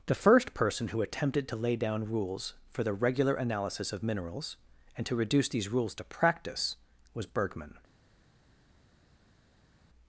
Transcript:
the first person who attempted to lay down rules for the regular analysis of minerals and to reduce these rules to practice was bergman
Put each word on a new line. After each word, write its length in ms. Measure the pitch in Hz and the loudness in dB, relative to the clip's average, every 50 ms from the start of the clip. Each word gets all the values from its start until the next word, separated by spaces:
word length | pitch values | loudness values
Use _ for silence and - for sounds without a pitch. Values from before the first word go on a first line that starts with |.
| _ | _
the 80 | - 147 | -2 -4
first 380 | - - 202 233 254 - - - | 4 8 8 8 8 6 2 -2
person 360 | - 117 104 - - 120 95 | 0 0 0 2 -2 -4 -4
who 120 | - 113 | -2 -2
attempted 460 | 104 - - - 151 139 123 143 135 | -2 -2 -2 -2 -2 0 0 0 -2
to 80 | - 127 | -2 -4
lay 200 | 110 113 120 120 | -2 0 0 0
down 340 | 113 117 110 107 110 110 107 | 0 0 0 0 -2 -2 -2
rules 460 | 113 113 101 90 95 98 - - - - - - | 0 -2 0 -2 -4 -6 -6 -10 -12 -14 -20 -10
for 140 | - - 113 | -6 -2 -2
the 100 | 107 101 | -2 0
regular 400 | 98 120 123 131 131 135 135 - | 2 2 2 4 4 2 2 2
analysis 580 | - 131 117 110 104 98 98 - - 101 - | 0 0 -2 -2 -2 -2 -4 -4 -6 -6 -6
of 100 | - 95 | -4 -4
minerals 540 | 110 110 110 98 85 85 87 127 160 - - - - - - - - - - | -2 -2 -2 -2 -4 -6 -8 -8 -10 -10 -14 -16 -20 -20 -20 -20 -20 -14 -8
and 100 | - 117 | -8 -4
to 100 | - 127 | -2 0
reduce 320 | 117 113 104 - 143 131 - | 0 0 4 4 2 4 2
these 200 | - 117 98 98 | -2 -4 -2 0
rules 260 | 113 127 117 101 - | -2 -2 -2 -2 -6
to 80 | - - | -10 -14
practice 720 | - - - - 165 160 - - - - - - - - - - _ _ _ - - - | -14 -2 2 2 2 2 0 -10 -10 -8 -6 -6 -6 -8 -12 -20 _ _ _ -20 -12 -8
was 120 | 120 98 | -8 -8
bergman 520 | - - 117 101 90 - 82 76 73 - - - _ _ _ _ _ _ _ _ - _ - _ - - _ _ _ - _ - _ _ _ _ _ - _ _ _ _ _ _ _ _ _ _ _ _ _ - - - - - | -4 -2 -2 -2 -2 -4 -10 -12 -12 -16 -20 -20 _ _ _ _ _ _ _ _ -20 _ -20 _ -20 -20 _ _ _ -20 _ -20 _ _ _ _ _ -20 _ _ _ _ _ _ _ _ _ _ _ _ _ -20 -20 -20 -20 -20